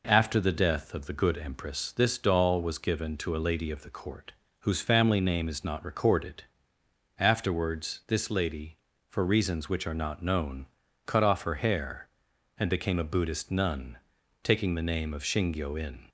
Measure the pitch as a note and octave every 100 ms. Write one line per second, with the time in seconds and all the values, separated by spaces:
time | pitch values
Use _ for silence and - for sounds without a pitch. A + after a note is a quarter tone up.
0 | - G#2+ A2 A2+ F#2 E2+ F2+ D#2 - D#2
1 | - D2 F2+ D2+ C#2+ C2 D2+ C#2+ - -
2 | A#2+ - G#2 F#2 F2+ F2+ E2+ D#2+ - D#2
3 | D#2+ D#2 - D#2+ E2 E2+ D#2+ D2 - -
4 | - B1+ - _ _ _ - F#2 - A#2
5 | A2+ G#2 F#2 E2+ E2 D#2 F2 D2+ F2 -
6 | A#2 F2 - - - _ _ _ _ _
7 | _ - G2 A2+ G2+ E2 E2 D#2+ - -
8 | - A2 - G2+ E2+ D2+ D#2 - _ _
9 | _ - F2+ G#2+ F#2 E2 D2+ F2+ E2+ D#2+
10 | D#2 D2+ F2 F#2 D2+ C2+ C#2 _ _ _
11 | - A2 G#2+ F#2+ E2+ D2+ A2 F2+ C2 -
12 | - _ _ _ _ _ F#2+ F2+ - F2+
13 | D#2 F2+ E2 D#2+ - F#2+ F#2+ C#2 C2 B1
14 | _ _ _ _ - A2 F#2+ E2 E2 E2
15 | D#2 D2 - G#2+ F2 D#2 C#2+ D2+ D2+ B1+
16 | -